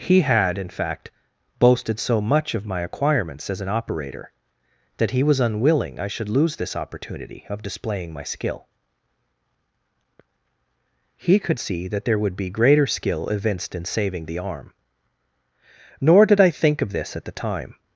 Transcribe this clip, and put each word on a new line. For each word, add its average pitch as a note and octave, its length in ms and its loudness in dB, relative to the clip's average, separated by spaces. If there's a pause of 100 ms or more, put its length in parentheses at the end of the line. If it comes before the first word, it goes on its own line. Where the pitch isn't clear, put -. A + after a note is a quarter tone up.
He F#3 200 4
had, G#2 360 0
in F#2 120 -6
fact, - 420 -6 (480)
boasted A#2+ 400 4
so A2+ 220 0
much C3 340 0
of G#2 100 -4
my F#2+ 160 -4
acquirements F2+ 680 -2
as G2 100 -4
an F#2+ 80 -4
operator, D#2 600 -4 (680)
that G#2+ 140 0
he B2+ 100 0
was C#3+ 180 4
unwilling A2 600 0
I F#2 80 -4
should G#2 200 -6
lose C#3+ 280 0
this - 200 -6
opportunity - 760 -8
of G#2 120 -6
displaying G2+ 500 -6
my D2 120 -8
skill. - 420 -6 (2500)
He F#3 200 4
could D#3 220 -2
see F2+ 300 -6
that G2+ 160 -4
there A2 120 2
would G2+ 180 0
be F#2+ 140 -4
greater C3 380 4
skill F2 420 -4
evinced G2+ 460 -2
in E2+ 100 -6
saving F#2 400 -4
the E2+ 140 -6
arm; F2 340 -8 (1300)
nor F3 240 8
did G3+ 160 4
I F#3 80 8
think D3+ 320 2
of G#2 100 -2
this D#2+ 240 -4
at - 100 -8
the - 160 -10
time. F#2+ 340 -6 (200)